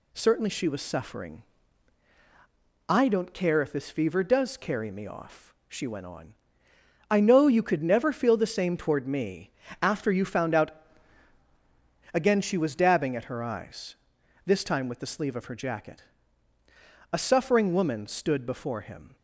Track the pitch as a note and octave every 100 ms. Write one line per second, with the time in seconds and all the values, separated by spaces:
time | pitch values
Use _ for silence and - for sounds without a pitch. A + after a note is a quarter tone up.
0 | _ - A3+ A#3 G#3+ - F3 C#3 - C#3+
1 | - A2+ F2 D#2 _ _ _ _ _ _
2 | _ _ _ _ _ _ _ _ - F#3+
3 | C4+ G3 F3+ - F3+ D#3 C#3 C#3+ - -
4 | D#3 F3 F#3 C4 C4 - - B2 A2 F#2+
5 | G2+ F2+ - - - _ _ - C3 G#2
6 | F2+ E2 D#2+ _ _ _ _ _ _ _
7 | _ G#3+ G#3 B3+ D4 A3+ G#3+ E3 E3 G#3+
8 | D#4 - B3 A3+ A3 - F3+ F3 - D3
9 | B2+ C#3 G#2+ E2+ F2 _ - - F3+ G#3
10 | - F#3+ F#3+ F#3 E3 D#3+ D#3 - _ _
11 | _ _ _ _ _ _ _ _ _ _
12 | - F3 D#3+ G3+ - F#3 D#3 C3 F3+ F3
13 | C#3 A#2+ - A#2+ A#2 G2 - - - -
14 | _ _ _ _ - F#3+ - D3 C3 A#2+
15 | - - C#3+ A#2+ - A#2+ C3+ G#2+ - -
16 | _ _ _ _ _ _ _ _ - _
17 | _ E3+ - C4 - A#3+ G3+ E3+ F3 A2
18 | G#2 - - C#3+ A#2+ B2 D3+ A2 - F#2
19 | C#2+ _